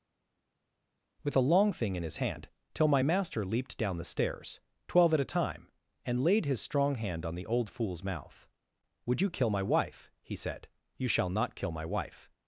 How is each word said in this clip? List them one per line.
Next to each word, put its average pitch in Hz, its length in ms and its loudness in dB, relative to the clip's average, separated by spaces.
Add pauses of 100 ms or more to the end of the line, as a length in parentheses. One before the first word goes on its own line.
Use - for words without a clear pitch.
(1200)
with 147 140 0
a 127 100 4
long 190 260 4
thing 98 240 -2
in 85 60 -2
his 80 140 -2
hand, 85 320 -4 (260)
till 156 140 2
my 139 140 4
master 156 440 0
leaped 113 320 -2
down 98 200 0
the 82 80 -4
stairs, - 560 -4 (260)
twelve 175 260 6
at 147 80 2
a 131 40 0
time, - 440 -4 (360)
and 123 180 0
laid 185 220 2
his 139 160 0
strong 143 340 0
hand 90 300 -2
on 85 100 -2
the 87 120 -6
old 117 220 0
fool's 92 360 -4
mouth. 87 420 -6 (580)
"'Would 123 160 0
you 190 80 2
kill 120 220 0
my 98 120 0
wife?' 110 480 -2 (100)
he 98 160 -6
said; - 320 -4 (280)
'you 127 120 -2
shall 98 200 0
not 104 280 -2
kill 85 160 -2
my 80 120 -4
wife.' 85 460 -6 (160)